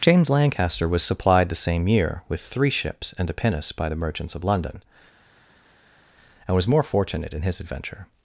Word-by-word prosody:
James 170 -3 +5
Lancaster 110 - +1
was 85 0 +4
supplied 90 -2 +4
the 80 - -4
same 85 +1 +4
year 110 +1 0
with - - -6
three 140 +2 -1
ships 135 - -2
and 90 -2 -3
a - - -5
pinnace 85 -10 0
by 80 - -6
the 80 - -5
merchants 80 +1 -6
of 85 - -12
London, 100 -3 -3 1.7
and 90 - -1
was 90 +2 +2
more 150 +4 +3
fortunate 100 -7 -4
in 75 - -8
his 90 +1 -2
adventure. - - -12
90 Hz, 180 wpm, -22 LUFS, 85-120 Hz, 1.7 s, James